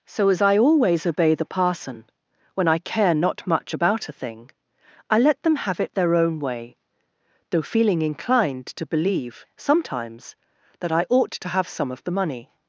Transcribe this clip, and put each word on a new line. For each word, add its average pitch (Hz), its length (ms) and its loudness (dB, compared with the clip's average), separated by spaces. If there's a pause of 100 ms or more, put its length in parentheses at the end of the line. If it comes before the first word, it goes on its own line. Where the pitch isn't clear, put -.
So 196 240 0
as 185 120 2
I 202 160 4
always 226 480 4
obey 160 300 2
the 151 100 -4
parson, 175 600 -4 (480)
when 180 140 2
I 165 120 4
care 196 340 0
not 160 340 0
much - 260 -2
about 175 360 0
a - 40 -14
thing, 117 380 -12 (600)
I 214 80 2
let 277 240 2
them 320 140 2
have 202 240 -6
it - 140 -4
their 175 200 2
own 165 260 0
way; 123 380 -8 (720)
though 165 120 2
feeling 208 400 2
inclined 151 680 -2
to - 180 -10
believe, 156 600 -4 (100)
sometimes, 123 800 -4 (440)
that 165 120 -4
I 165 180 2
ought 254 220 2
to - 160 -12
have 175 200 -2
some 131 240 -4
of 127 120 -12
the 175 80 -4
money. 156 380 -4 (180)